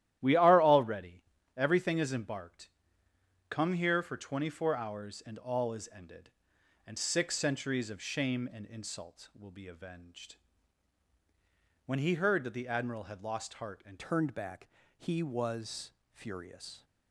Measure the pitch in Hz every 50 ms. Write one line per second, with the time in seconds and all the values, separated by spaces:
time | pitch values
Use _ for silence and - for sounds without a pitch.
0 | _ _ _ _ - 131 143 165 175 170 185 175 156 151 147 139 123 110 107 98
1 | 87 87 87 90 _ _ _ _ _ _ _ 127 131 143 175 180 180 175 165 165
2 | 156 135 135 120 104 90 107 98 87 87 _ - - _ _ _ _ _ _ _
3 | _ _ _ _ _ _ _ _ _ _ - - 156 175 185 175 175 175 170 175
4 | 170 - 127 - - - 139 139 151 160 151 - 160 160 147 123 113 107 104 104
5 | 104 104 98 - - - 110 101 - 127 123 123 123 117 113 110 101 - - 101
6 | 90 82 87 85 92 - _ _ _ _ _ _ _ _ _ _ _ - 110 -
7 | - - - 165 170 170 - - - 147 135 - - 139 135 127 117 107 104 90
8 | - - - 151 139 131 127 123 123 127 - 110 104 - 113 113 104 - - -
9 | 85 85 _ - - - _ 110 101 101 90 101 95 90 85 85 95 92 90 87
10 | 87 87 87 - - - - _ _ _ _ _ _ _ _ _ _ _ _ _
11 | _ _ _ _ _ _ _ _ _ _ _ _ _ _ _ _ _ - 131 135
12 | 139 170 180 156 180 208 202 170 127 120 104 123 123 123 117 120 123 120 117 110
13 | 101 90 107 92 98 110 110 110 - - - - 113 107 95 - _ 101 98 -
14 | - - 170 165 160 139 110 - 104 92 92 - - _ _ _ _ _ _ _
15 | - - 170 165 170 143 120 120 120 117 117 113 110 110 - - - - _ _
16 | _ _ _ - - 113 95 90 87 92 90 90 - - - - _ _ _ _
17 | _ _